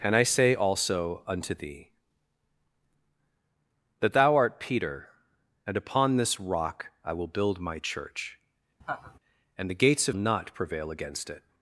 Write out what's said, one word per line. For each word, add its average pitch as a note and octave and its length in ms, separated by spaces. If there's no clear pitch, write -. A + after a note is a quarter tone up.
And G#2 140
I A#2 80
say B2+ 320
also F#2 720
unto F#2 260
thee, D2 380
That G#2+ 140
thou C#3+ 220
art B2 240
Peter, D#2+ 500
and G2+ 100
upon C3+ 400
this A#2 220
rock E2+ 480
I E2 80
will E2+ 140
build G2+ 320
my E2+ 180
church; - 640
and F#2+ 140
the F#2 60
gates C#3+ 320
of G2+ 100
not G2+ 420
prevail D#2 360
against D2+ 380
it. D2+ 140